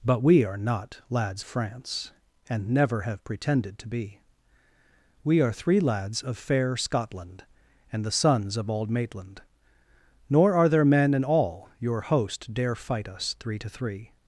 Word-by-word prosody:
But 125 +1 +2
we 165 -1 +8
are 100 -2 -5
not 105 -1 -4
lads 100 -5 -3
France, 125 +1 -6 0.4
and 110 -4 -4
never 125 -4 +2
have 105 -2 -7
pretended 110 -2 -2
to 115 - -13
be; 110 -3 -8 1.0
we 160 +1 +4
are 125 -5 +3
three 175 - +2
lads 110 - -1
of 125 -4 -6
fair 130 +3 0
Scotland, 95 -6 -4 0.5
and 110 -1 -4
the 110 - -4
sons 115 -8 +3
of 115 -1 -4
Auld 110 0 -3
Maitland, 100 -5 -5 0.9
nor 170 +8 +6
are 170 -1 +6
there 155 -1 +5
men 140 0 +6
in 135 -1 +1
all 155 +1 +1
your 120 -2 -2
host 110 -3 -2
dare 125 0 -1
fight 110 -3 -6
us 95 -1 -4
three 110 -3 -6
to 110 0 -10
three." 110 -1 -8
115 Hz, 165 wpm, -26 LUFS, 105-135 Hz, 1.0 s, we